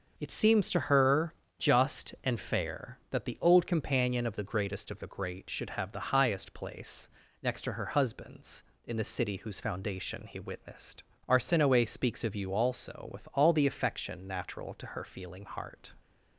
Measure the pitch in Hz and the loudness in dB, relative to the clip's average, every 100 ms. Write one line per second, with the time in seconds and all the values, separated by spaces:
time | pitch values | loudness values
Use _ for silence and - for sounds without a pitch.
0 | _ _ 151 - 214 220 - 160 - 139 | _ _ 4 6 6 6 4 2 4 4
1 | 131 143 165 _ _ _ - 123 135 - | 6 2 0 _ _ _ 4 4 6 4
2 | - - 131 120 - 107 80 82 - - | 2 -4 -2 -2 0 -2 -2 -6 -10 -14
3 | _ 127 - - 170 180 - 170 - 135 | _ -6 -4 0 6 6 6 -2 0 0
4 | 123 123 120 107 101 107 101 95 - 101 | 2 0 -2 -4 -2 -2 0 0 -2 -4
5 | 95 - 92 90 - - 113 - 95 98 | -10 -6 -6 -6 -8 -8 -6 -6 -6 -8
6 | - 135 131 98 - - 92 - - - | -2 0 0 0 -6 -6 -10 -8 -6 -6
7 | - _ _ _ 127 - - 104 98 143 | -8 _ _ _ -2 -2 -2 -4 -2 0
8 | 131 - - - - - _ _ - 113 | 0 -4 -14 -10 -8 -8 _ _ -8 2
9 | 110 - 107 95 110 101 110 95 104 92 | 4 4 2 -4 -4 -2 -2 -4 -6 -6
10 | - 85 85 98 98 92 - - - - | -8 -10 -10 -12 -10 -12 -12 -12 -12 -12
11 | _ _ - 127 - 160 143 123 117 - | _ _ 0 2 4 4 4 4 4 4
12 | 123 - 113 104 95 95 127 127 - - | 2 0 -2 -2 -4 0 0 0 -4 -6
13 | - - - - 156 156 139 - 120 - | -12 -12 -6 2 4 4 2 0 -4 -2
14 | - 90 95 92 - 101 95 - - - | -8 -8 -6 -6 -6 -10 -10 -10 -10 -10
15 | 90 - 90 92 104 - 50 - - - | -10 -12 -12 -12 -10 -8 -10 -12 -20 -20
16 | _ _ _ | _ _ _